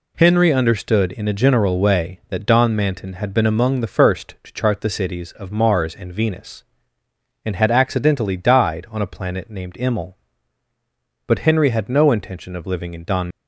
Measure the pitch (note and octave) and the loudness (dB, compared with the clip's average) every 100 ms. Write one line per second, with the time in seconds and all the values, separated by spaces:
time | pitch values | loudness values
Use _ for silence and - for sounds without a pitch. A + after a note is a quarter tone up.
0 | _ - E3+ F3 F3 C3 B2 A2+ - G#2+ | _ 2 4 6 4 4 2 0 2 2
1 | F2+ - G#2 G2+ C3 B2 G2+ F#2 G2+ F#2 | 2 -2 -4 2 4 4 2 2 2 2
2 | E2+ F#2 _ F#2+ G2+ A#2 A#2 G#2+ G2+ F2+ | -2 -10 _ -6 2 4 4 0 -2 -4
3 | F#2+ F#2 G#2 G#2+ A2 A2 B2+ C3 A#2 - | -10 -8 -4 0 0 2 0 0 -4 2
4 | C3 F#2 - - - - A2 G#2 G#2+ - | 2 2 -8 -20 -18 -2 -2 0 -4 -4
5 | F#2 F2+ F2 - G2 G#2+ A2+ F#2+ D#2+ - | -4 -4 -10 -12 -8 0 2 2 -2 -8
6 | F#2 F2+ A2+ - - - _ _ _ _ | -10 -4 -4 -4 -14 -20 _ _ _ _
7 | _ _ _ _ A2 F2+ G#2+ A#2+ C3 - | _ _ _ _ -8 0 2 2 0 0
8 | C#3 D3 G#2 F#2 B2 B2+ F#2 E2 - A2 | 0 0 -2 0 2 4 2 -4 -8 -6
9 | G2+ - F#2 F2+ - G2+ F2+ - B2+ A2 | -6 -4 -6 -6 -8 -10 -10 -6 -4 -4
10 | F2 _ _ _ _ _ _ _ _ _ | -6 _ _ _ _ _ _ _ _ _
11 | _ _ - A2+ D#3 D#3+ D3 A2+ G#2 C3+ | _ _ -2 0 2 2 2 0 0 2
12 | D3+ A2 - F#2 - F2+ E2+ F2+ F2 E2+ | 2 2 -4 -12 -8 -8 -4 -4 -6 -10
13 | E2+ F#2+ F2 - | -4 -2 -2 -8